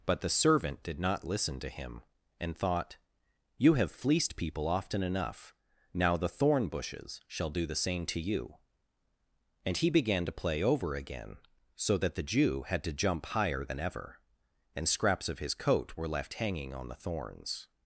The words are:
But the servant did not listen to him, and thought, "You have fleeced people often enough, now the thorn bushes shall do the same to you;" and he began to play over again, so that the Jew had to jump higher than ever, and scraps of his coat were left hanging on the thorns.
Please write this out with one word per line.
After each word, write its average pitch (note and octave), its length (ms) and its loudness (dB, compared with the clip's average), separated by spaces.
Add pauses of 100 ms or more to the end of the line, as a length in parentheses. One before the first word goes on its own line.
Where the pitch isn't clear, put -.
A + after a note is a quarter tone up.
But F2 160 2
the F2 80 -2
servant C3+ 540 4
did D2+ 160 -6
not F#2 280 0
listen D#2+ 320 -2
to - 100 -6
him, A#1+ 320 -10 (380)
and E2+ 180 -4
thought, F2+ 400 0 (600)
"You D3 180 8
have G#2 160 2
fleeced - 440 0
people D#2 320 -2
often F#2+ 360 0
enough, F2+ 500 -4 (400)
now F2 240 4
the E2+ 120 2
thorn C#3 400 2
bushes - 580 -8
shall D#2+ 240 -4
do E2 160 0
the D2+ 80 -4
same F2+ 320 0
to - 120 -2
you;" D#2+ 380 -2 (1040)
and F2+ 140 0
he E3 140 2
began G#2+ 340 4
to - 60 -2
play D#2+ 320 0
over G2+ 320 2
again, A#1+ 420 -8 (380)
so - 240 2
that E2+ 160 0
the E2 80 -2
Jew D2 400 2
had F2 200 -4
to E2 100 -2
jump F2 340 0
higher D#2+ 360 -2
than C2+ 160 -6
ever, - 400 -6 (560)
and D#2+ 140 2
scraps - 400 2
of D#2 80 -4
his D2 160 -4
coat F2 420 0
were D#2+ 120 -4
left D2+ 280 -4
hanging E2 380 -4
on B1+ 140 -8
the B1 80 -8
thorns. A#1+ 720 -6 (180)